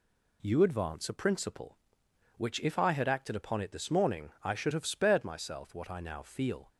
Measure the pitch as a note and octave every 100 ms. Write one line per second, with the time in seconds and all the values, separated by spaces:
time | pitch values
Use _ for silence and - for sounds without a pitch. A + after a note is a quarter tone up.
0 | _ _ _ _ G#2 B2 F#3+ A#2 F2 D#2+
1 | - - G3 F#3+ - - - _ _ _
2 | _ _ _ - A#2 - D3+ E3+ F3+ C#3+
3 | B2+ C3+ - G#2 - A2 F#2+ E2+ - E3+
4 | F#3 E2+ D2+ - G2 G#2 - D#3+ - -
5 | G3+ F#3 G#2 D#2 - C#2+ - F2 F2 F2+
6 | E2+ D2+ - - C3 D#2 -